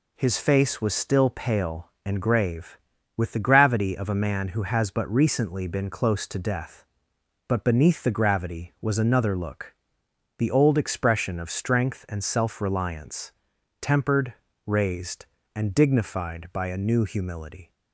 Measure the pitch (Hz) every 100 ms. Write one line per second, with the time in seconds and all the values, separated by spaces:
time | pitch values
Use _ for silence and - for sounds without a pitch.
0 | _ _ 127 - - 139 139 - 107 -
1 | - 139 131 - - 107 87 82 - _
2 | 98 98 101 117 95 82 - - _ _
3 | _ - 117 117 104 135 143 117 98 -
4 | 98 101 104 101 95 110 92 117 104 117
5 | 76 113 151 - 101 95 92 98 98 -
6 | 117 104 - 98 98 92 80 - _ _
7 | _ _ _ _ - 117 123 117 160 165
8 | 127 107 107 98 87 85 87 _ 110 104
9 | 113 127 110 92 82 69 - _ _ _
10 | _ _ _ _ 117 123 147 147 143 -
11 | 120 110 - 87 82 - - 123 131 127
12 | - 104 - 117 113 - 98 95 90 80
13 | 73 - - _ _ _ _ _ - 143
14 | 135 139 127 - _ _ - 104 101 90
15 | 90 - - _ _ 107 107 95 147 131
16 | - 95 85 82 85 95 92 92 101 117
17 | 104 104 90 85 78 90 90 _ _